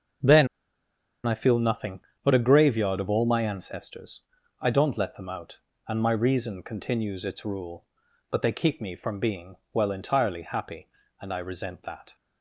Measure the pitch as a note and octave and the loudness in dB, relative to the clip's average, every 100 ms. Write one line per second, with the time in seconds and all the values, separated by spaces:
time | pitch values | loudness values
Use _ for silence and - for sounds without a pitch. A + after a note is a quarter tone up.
0 | _ _ B2+ D#3 C3 _ _ _ _ _ | _ _ 6 6 6 _ _ _ _ _
1 | _ _ A#2+ A2+ C3 A#2+ A#2 A2+ G2+ F#2+ | _ _ -4 2 2 4 2 0 -6 -10
2 | _ _ - B2+ A#2+ C#3+ D3+ A2 G2+ F#2+ | _ _ 2 4 6 6 6 4 0 0
3 | G2 G#2+ A#2+ A#2 A2 G2 - F#2+ - - | 0 0 2 0 0 -2 -6 -6 -10 -12
4 | F#2 - _ _ _ _ C3+ B2 D3+ - | -12 -12 _ _ _ _ 0 2 2 0
5 | F#2+ - F#2 F#2 E2 - _ _ - A2 | -4 -4 -10 -10 -12 -20 _ _ -4 0
6 | A2+ A2+ B2 C3 A2+ F#2+ - G#2+ - A#2+ | 2 2 2 2 -2 -8 -10 -8 -4 -2
7 | G#2+ F#2+ G2 - G#2+ G2 F2 F2 _ _ | -2 -4 -6 -6 -6 -6 -8 -14 _ _
8 | _ _ _ - A#2+ - D#3+ - G2+ F2 | _ _ _ -2 0 0 -2 -2 -10 -6
9 | A#2+ G2+ A2+ F#2+ F2+ F#2 _ A2+ G#2 F#2+ | -6 -2 -2 -2 -12 -20 _ -2 0 -2
10 | - C#3 A2+ E2+ E2 A2+ - E2 - _ | 0 0 0 -2 -6 -8 -6 -14 -16 _
11 | _ _ G2 F2+ F2+ F2+ F#2+ F#2 - D#2+ | _ _ -8 -6 -6 -6 -6 -8 -12 -12
12 | - - _ _ | -16 -20 _ _